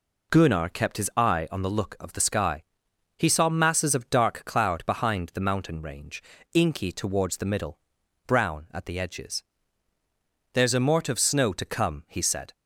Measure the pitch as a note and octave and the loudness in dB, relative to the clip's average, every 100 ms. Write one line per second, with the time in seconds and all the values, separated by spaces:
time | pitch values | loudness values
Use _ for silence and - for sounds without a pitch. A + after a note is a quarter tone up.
0 | _ _ _ D#3+ D#3+ F#2 E2+ - G#2+ - | _ _ _ 6 6 4 0 -2 -4 -2
1 | G2 - A#2 E2+ E2 F#2+ F#2+ G#2+ G2 - | -4 2 2 2 -2 -4 -2 -2 -4 -10
2 | E2+ - - A2 F#2 D2+ _ _ _ _ | -12 -4 -2 0 -2 -4 _ _ _ _
3 | _ _ E3 - E3 E3 D#3+ D#3+ D3+ C#3+ | _ _ 0 2 2 2 2 2 0 0
4 | - B2+ A2 - - A#2+ G#2 E2 - G#2 | 2 2 2 0 -4 0 0 0 -4 -2
5 | A#2 G2+ E2+ - G2 G2 F#2 D#2+ D#2 C#2+ | 0 -2 -4 -4 -2 -2 -4 -10 -10 -12
6 | D2+ - - - _ E3 E3+ C#3+ F#2 - | -14 -16 -18 -20 _ 2 2 0 -6 -4
7 | G#2 G2 F#2 - G2 G2+ D2+ - _ _ | -2 0 0 -2 -2 -2 -4 -12 _ _
8 | _ _ - B2+ G2+ D2+ D#2 F2 - F2 | _ _ 0 0 2 -6 -12 -12 -8 -6
9 | F#2 - - - _ _ _ _ _ _ | -6 -10 -10 -12 _ _ _ _ _ _
10 | _ _ _ _ _ - B2 B2 C3 E3 | _ _ _ _ _ 0 2 2 2 2
11 | D3+ B2 - D3 A#2+ F2 - - G2+ D2 | 0 -2 0 2 0 -2 -8 -2 -2 -4
12 | - F2 E2 C#2+ C#2 _ | -8 -4 -2 -4 -8 _